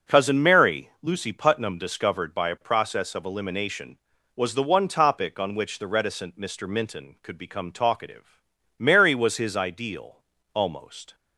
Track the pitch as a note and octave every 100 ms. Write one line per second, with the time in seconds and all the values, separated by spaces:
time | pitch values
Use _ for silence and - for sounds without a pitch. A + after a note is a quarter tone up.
0 | - C#3+ C3+ C#3 D#3 F#3 A#2+ D2 C2+ _
1 | D3 F3 A#2 F#2+ D3+ D3+ G#2+ F2 F2+ -
2 | G#2 F#2 E2 F2 E2+ E2+ - A2+ G#2+ G#2
3 | F#2 F#2+ F#2 G2+ G2 F#2+ G2+ - C2+ C2+
4 | _ _ _ - A#2+ A#2+ C#3 F#3 F#3+ E3
5 | D3+ - E2+ - G2 G#2+ G2+ - G2+ A2
6 | G#2 - F2+ F#2 G2 - F#2+ G#2+ A2 D#2+
7 | C2+ - - E2 F2 G2+ F2+ - A#2+ A2
8 | E2 - _ _ _ _ _ _ A#2+ G3
9 | F#3 C3 A2+ - A2+ G2 F#2 E2+ A#2 D#2+
10 | A1+ _ _ _ _ G#2+ F#2+ C#2+ - -
11 | - _ _